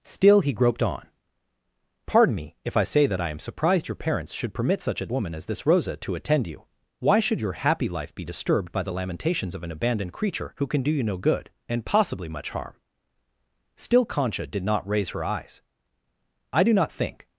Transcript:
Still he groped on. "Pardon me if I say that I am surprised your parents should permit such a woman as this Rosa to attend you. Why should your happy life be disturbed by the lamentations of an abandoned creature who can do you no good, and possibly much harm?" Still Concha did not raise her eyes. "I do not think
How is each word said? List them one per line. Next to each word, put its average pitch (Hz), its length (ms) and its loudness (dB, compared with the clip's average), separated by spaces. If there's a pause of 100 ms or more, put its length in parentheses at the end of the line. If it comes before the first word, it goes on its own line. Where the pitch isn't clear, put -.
Still 202 360 6
he 143 120 2
groped 120 300 2
on. 92 260 -2 (1000)
"Pardon 208 280 6
me 76 300 -6
if - 140 -2
I 101 80 4
say 147 240 4
that 95 120 -2
I 85 100 -2
am 76 100 -8
surprised 170 480 -2
your 107 80 -4
parents 92 360 -4
should - 220 -6
permit 151 300 0
such 104 180 -2
a 92 80 -6
woman 95 260 -4
as 80 120 -6
this - 200 -4
Rosa 147 300 2
to 92 200 -6
attend 127 320 0
you. 78 180 -12 (340)
Why 175 220 4
should 214 180 -2
your 101 140 -2
happy 143 340 0
life 82 260 -6
be 87 120 -8
disturbed 92 480 -2
by 95 100 -2
the 95 100 -4
lamentations 92 640 -4
of 85 80 -8
an 85 80 -6
abandoned 101 400 -2
creature - 460 -6
who 143 100 -2
can 135 160 -2
do 135 80 0
you 147 120 0
no 104 140 -2
good, 117 320 0 (200)
and 120 160 -2
possibly 180 420 0
much 78 220 -8
harm?" - 260 -8 (1000)
Still 247 280 4
Concha 117 400 -2
did 90 200 -4
not 104 200 0
raise 101 240 0
her 85 140 -4
eyes. - 380 -6 (920)
"I 170 120 4
do 226 100 4
not 185 180 2
think - 480 -6